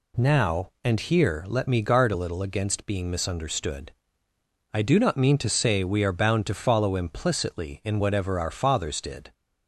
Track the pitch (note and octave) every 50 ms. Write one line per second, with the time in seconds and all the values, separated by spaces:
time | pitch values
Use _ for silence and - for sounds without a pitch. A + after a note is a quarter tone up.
0 | _ _ - - A#2+ C#3 D3+ C#3 A2 E2+ E2 F2 F#2 - _ _ _ B2 A2+ A2
1 | - - E3 F3+ D3+ G2 D#2 D#2 F2 G2 A2 B2+ - C3+ B2+ A#2 G#2+ G#2+ A#2+ B2+
2 | B2+ A2+ G2+ F2 F2+ E2+ E2+ F2 G2 G2 F#2+ G2+ G2 G2+ - - - - G2+ F#2
3 | F2+ F2+ F2+ F2 - G2 F2+ E2 D#2+ D2+ - - - E2+ C#2+ C#2 C#2+ - - _
4 | _ _ _ _ _ _ _ _ _ _ _ _ _ _ - G#2+ G#2+ G#2 D3 G#3
5 | B3+ G#3 - C3+ B2+ C3+ C#3+ C#3 - G#2+ - - - A#2+ G#2 G2 F#2 F2+ G2+ G#2+
6 | G2+ G2 F2+ F2 G#2+ A2 A2+ A2 G#2 - G2+ - - B2+ A#2 G#2+ G#2+ G2+ F#2+ F#2
7 | F2+ E2+ - - - F3+ D#3+ - - - _ - E2+ D2 C#2+ - _ A2 G#2+ G#2
8 | G2+ G2+ G2+ G2+ F2+ F#2+ F#2+ F2 E2 D#2+ - - - C3+ C3+ G#2+ E2 D2+ C#2+ -
9 | - D2 C2 D2+ - - _ _ _ _ _ _ _